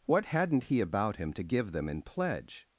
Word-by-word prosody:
What 210 - +5
hadn't 160 -6 +2
he 130 -3 +3
about 105 0 0
him 80 -2 -4
to - - -5
give 105 +2 0
them 75 -2 -2
in 75 0 -5
pledge? 180 - -4
110 Hz, 215 wpm, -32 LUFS, -, -, What